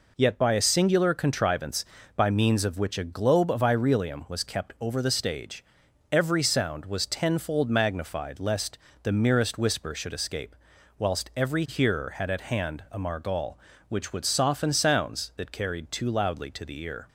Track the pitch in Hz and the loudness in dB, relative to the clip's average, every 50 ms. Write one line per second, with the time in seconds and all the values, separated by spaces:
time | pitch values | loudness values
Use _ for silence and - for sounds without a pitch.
0 | _ _ _ - 127 120 107 _ 127 117 113 104 - - - 175 185 190 185 185 | _ _ _ 2 2 2 4 _ 2 4 4 4 2 2 2 4 4 4 4 4
1 | 180 180 165 - - 147 135 - - 92 90 85 78 73 - - - - - - | 4 2 0 0 0 -2 2 2 2 2 2 0 -2 -6 -6 -6 -8 -8 -16 -20
2 | - - _ - 107 104 104 104 110 113 113 101 95 101 85 92 101 95 - 98 | -20 -10 _ 2 2 4 4 4 4 4 4 4 2 -2 0 0 -2 -2 -2 -4
3 | 90 85 87 92 104 120 151 175 180 170 131 120 123 120 120 117 117 135 135 107 | -6 -6 -6 0 2 4 4 4 4 2 2 2 4 4 4 4 4 4 2 2
4 | 90 80 71 73 76 - 87 90 - - - 98 - - - _ 113 117 117 131 | 2 -2 -6 -10 -10 -8 -8 -8 -8 -4 -6 -6 -6 -6 -10 _ -6 -4 -4 -2
5 | 127 131 - - - 92 78 69 58 - - - _ _ _ _ _ _ _ _ | 0 0 0 0 -2 -2 -4 -4 -8 -12 -14 -16 _ _ _ _ _ _ _ _
6 | _ _ - 156 175 160 170 165 143 - - 131 98 82 76 76 76 92 98 92 | _ _ 2 2 2 4 0 0 2 2 2 0 0 0 -4 -8 -8 -6 -4 -4
7 | - - - - 170 165 165 165 - - 156 147 143 117 117 113 110 107 95 90 | -4 -6 -4 -2 0 0 0 0 -2 -2 0 0 2 4 4 4 4 2 0 -2
8 | 82 - - 80 71 71 69 - 92 104 107 104 - - - _ _ - _ _ | -6 -4 -6 -6 -6 -6 -8 -4 -2 0 0 0 -2 -6 -10 _ _ -20 _ _
9 | - 107 101 104 113 123 127 123 113 - - - 113 110 - - - 80 73 - | -2 0 2 4 6 6 6 4 4 2 0 0 0 0 0 -2 -6 -8 -8 -8
10 | - 87 - - - - - 78 65 - - _ _ _ - - - _ _ _ | -8 -8 -6 -6 -6 -4 -4 -8 -8 -8 -14 _ _ _ -20 -20 -20 _ _ _
11 | 107 98 92 - - - _ 131 131 131 147 160 160 - - - 135 117 92 76 | 0 0 0 0 -4 -6 _ -2 -2 0 0 -2 -2 -2 2 4 4 4 4 0
12 | 67 62 - - 98 92 95 92 - - 123 107 90 80 78 73 - - - 104 | -4 -8 -6 -6 -4 -4 -4 -4 -2 -2 -2 -2 0 -2 -6 -8 -12 -12 -8 -6
13 | 92 87 85 80 - 101 95 87 73 58 - _ - - - - _ _ 113 98 | -4 -4 -6 -4 -4 -4 -2 -2 -4 -6 -10 _ -20 -20 -20 -20 _ _ -6 -4
14 | - - - 92 - - - - 131 139 143 - - 151 143 - - 151 147 113 | -4 -4 -8 -4 -4 -2 0 2 2 2 0 0 -2 0 0 2 2 2 2 2
15 | 78 52 55 - - - _ - 90 - - - 104 92 87 85 78 - - - | 0 -2 -6 -8 -10 -10 _ -10 -10 -10 -6 -6 -4 -4 -4 -6 -8 -10 -8 -4
16 | 123 120 113 110 104 92 87 73 71 69 - - - 71 71 71 82 82 69 58 | -4 -2 0 0 0 0 -2 -4 -10 -12 -10 -12 -12 -12 -10 -10 -8 -8 -8 -10
17 | 58 _ | -12 _